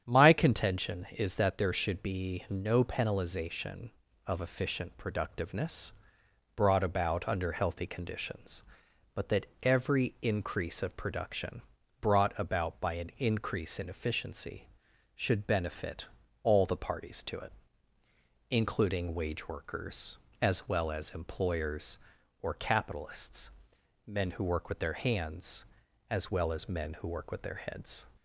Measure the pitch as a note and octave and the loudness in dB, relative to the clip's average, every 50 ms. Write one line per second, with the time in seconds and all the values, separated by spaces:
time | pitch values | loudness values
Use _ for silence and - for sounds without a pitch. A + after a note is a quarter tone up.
0 | _ A#2+ A#2+ C3 C#3+ D#3+ E3 - - C#3+ A2 - - G2 F#2+ F#2+ - - F#2 F2 | _ 6 8 10 12 12 10 10 6 4 6 4 2 2 2 0 -2 -4 -6 -6
1 | F2 - - - G#2+ F#2 - - G#2 F#2+ - - G2+ F#2 E2+ - - - F#2 - | -8 -10 -4 -2 0 0 2 2 2 2 2 2 0 0 2 0 0 0 -2 -2
2 | - G2 F#2+ F#2 F#2 F#2 F#2 F2 - - G2+ F#2+ G2 G#2+ A2+ B2 B2+ - - - | -2 -4 -2 -2 -2 -4 -4 -6 -4 -4 -4 -2 2 4 4 4 4 4 2 0
3 | A#2 G#2+ G2+ G2 F2+ E2+ F2 F2+ E2 E2 - - - G2 F#2+ F#2 - - - _ | 2 2 2 2 0 0 0 -2 -2 -4 -6 -6 -6 -8 -8 -8 -12 -14 -14 _
4 | _ _ _ _ _ - F#2 F2 F2+ - - - F#2+ - - - F2 F2 - - | _ _ _ _ _ -4 -2 -2 -4 -8 -4 -4 -4 -4 -2 -4 -6 -8 -10 -8
5 | - F#2+ F2 F2 D#2+ - - - E2 E2 - G2+ D3 E3 - - - - - - | -8 -4 -2 -2 -2 -2 -2 -6 -6 -4 -2 -4 -2 -2 -2 -2 -2 -4 -6 -12
6 | - - _ _ _ _ _ _ _ _ _ - G#2 G2 F#2+ F#2+ F#2 F2 F2+ F#2+ | -20 -20 _ _ _ _ _ _ _ _ _ 4 4 6 6 4 2 2 0 0
7 | F2 E2 E2 F2 - A#2 A2 F#2+ F2+ E2+ E2 - G2 F2 - - F#2 - - - | 0 2 0 0 0 -2 0 0 0 -2 0 0 0 0 0 -2 -6 -6 -6 -8
8 | F2 - - - - - - - - - - - - - - - _ _ _ _ | -6 -6 -6 -6 -6 -8 -8 -12 -8 -6 -6 -6 -6 -10 -20 -20 _ _ _ _
9 | _ _ _ G2+ G2 - G#2+ G2 - - - _ - B2+ C3 B2+ A#2+ - C#3+ C3+ | _ _ _ -6 -2 0 0 0 0 -4 -18 _ 2 4 4 4 4 2 2 2
10 | B2+ - - - - A#2+ G#2 G#2+ - - - G#2+ F2 D2+ - - G2+ F#2 - - | 2 0 -2 -2 -2 0 0 0 -2 -2 -2 -2 -2 0 0 -2 -2 -2 -6 -6
11 | - G2 - E2+ F2 - - - - - - - - - - _ _ _ _ _ | -6 -4 -4 -4 -6 -4 -6 -8 -8 -8 -10 -12 -16 -18 -20 _ _ _ _ _
12 | - G#2+ G2+ G2 G2+ G#2 - - G2 E2 - F2 E2 E2 - - - F2+ E2+ E2+ | 2 4 6 6 6 4 2 -2 -2 0 0 0 0 -2 -2 -2 -2 -2 -2 -2
13 | E2+ - - - - A2+ G#2+ G#2+ - - - F#2 D#2+ - - - G2 F#2 - - | -6 -8 -6 -2 0 0 0 0 -2 -4 -4 -4 -2 -2 -2 -2 -4 -8 -10 -4
14 | - B2 A#2 - - - - - - - G2+ - - - - _ _ _ _ _ | -4 -2 -2 -2 -4 -4 -4 -4 -4 -4 -6 -12 -16 -20 -20 _ _ _ _ _
15 | _ _ _ - - - A#2+ G#2 G2+ - A2 F#2+ F2 E2+ - - - - - - | _ _ _ -6 0 2 2 2 2 2 2 2 2 -2 -6 -6 -8 -8 -8 -8
16 | - - - - - _ _ _ - A#2 G#2 G2 F#2+ - F#2 - - - E2+ E2 | -12 -14 -16 -20 -20 _ _ _ 4 6 6 6 6 4 0 -2 -2 -4 -4 -4
17 | - F2 - - - - - - - - - - - _ _ _ _ _ _ _ | -6 -8 -8 -6 -6 -6 -6 -8 -10 -12 -16 -18 -20 _ _ _ _ _ _ _
18 | _ _ _ _ _ _ _ _ _ _ B2+ A#2 A2+ - - - A2 F2+ F#2+ F2 | _ _ _ _ _ _ _ _ _ _ 0 0 0 2 2 2 2 2 2 -2
19 | F2 F2 D#2+ E2+ D#2+ D#2 D#2 - - - D#2 C#2+ - - - E2 F2 F2+ - - | -2 -2 -2 -2 -2 -2 -4 -6 -8 -8 -10 -10 -10 -8 -8 -8 -6 -4 -2 -2
20 | - - - - - _ - - B2 G#2 F#2+ - - - G2 E2+ E2 D#2 D#2 D#2 | -2 -2 -4 -6 -16 _ -4 0 2 2 2 0 0 0 0 0 0 0 -2 -4
21 | D#2 - - D#2+ E2 - - - F#2+ F2+ E2+ E2 D#2 D2+ D2+ D2+ - - - - | -4 -6 -6 -8 -10 -10 -4 0 0 0 2 0 -2 -2 -2 -2 -2 -2 -2 -4
22 | - - - _ _ _ _ _ - - - - - - A2+ A2 - - F2 D2 | -6 -20 -20 _ _ _ _ _ -6 -6 -6 -4 0 2 2 2 2 -2 -8 -8
23 | D2+ - - - - - - - - - - - - _ _ _ _ _ _ _ | -8 -8 -6 -4 -4 -4 -4 -6 -6 -8 -12 -20 -20 _ _ _ _ _ _ _
24 | _ - G2+ G2+ F#2+ F2+ - - G2 F2 F2 E2+ - - G2 - F2 E2 D#2 - | _ -6 -2 -2 0 0 -2 -2 0 0 0 0 0 -4 -4 -2 -2 -2 -2 0
25 | - C3 A2+ F#2+ E2 D#2+ D#2+ F2 - - - - - - - - _ _ _ _ | 0 0 0 2 0 -4 -6 -6 -4 -4 -4 -4 -8 -14 -20 -20 _ _ _ _
26 | _ _ A2+ G2 - - F2 F2+ E2+ E2 E2 D#2 - - F#2 E2 D2+ D#2 D#2 - | _ _ -2 -2 0 0 0 0 2 0 0 -2 -4 -4 -4 -4 -4 -4 -6 -6
27 | - E2+ E2+ - - - - - - - - - - - - - - - - - | -6 -6 -6 -6 -6 -6 -8 -6 -6 -8 -8 -6 -8 -8 -8 -6 -6 -4 -4 -4
28 | - - - - | -6 -10 -20 -20